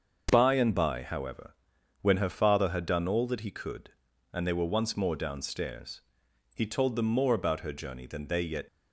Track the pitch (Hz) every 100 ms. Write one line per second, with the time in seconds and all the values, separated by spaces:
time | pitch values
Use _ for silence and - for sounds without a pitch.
0 | _ _ - 120 131 135 117 90 78 62
1 | 65 78 65 - - _ _ _ _ _
2 | 101 92 95 - 107 101 95 90 85 87
3 | 87 110 123 120 104 - - 57 - _
4 | _ _ _ 85 87 87 85 107 110 -
5 | 95 76 78 69 - - 76 58 - -
6 | _ _ _ _ _ - 110 - 131 117
7 | 110 120 135 110 85 78 80 71 71 64
8 | 64 76 73 87 85 76 - _ _